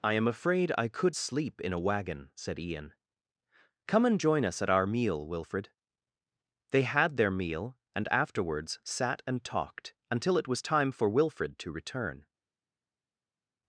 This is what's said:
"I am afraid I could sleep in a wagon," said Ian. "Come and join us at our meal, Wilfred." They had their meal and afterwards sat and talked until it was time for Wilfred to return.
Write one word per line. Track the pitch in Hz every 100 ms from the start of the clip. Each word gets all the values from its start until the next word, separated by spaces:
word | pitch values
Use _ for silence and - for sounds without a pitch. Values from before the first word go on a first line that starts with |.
"I | 107
am | 107 113
afraid | 117 175 180 175 -
I | 117
could | - 180 156
sleep | - 131 139 -
in | 95
a | 87
wagon," | 92 101 90 73 69 -
said | - 82
Ian. | 85 76 76 _ _ _ _ _ _ _ _ _ -
"Come | 214 247
and | 202
join | 156 156 104
us | -
at | 101
our | 95 95
meal, | 117 113 78 76
Wilfred." | 85 80 95 98 _ _ _ _ _ _ _ _ _ _
They | 135
had | 123 143 165 127
their | 104
meal | 95 87 80 113 - _ 101
and | 107
afterwards | 123 147 - 85 76 80 -
sat | - - 123 139 -
and | 127
talked | - 104 71 - - _ _
until | 117 180 180
it | -
was | 123
time | - 156 135
for | - 107
Wilfred | 117 160 - 73 71
to | 87
return. | 78 - 131 101 67 _ _ _ _ _ _ _ _ _ _ _ _ _ _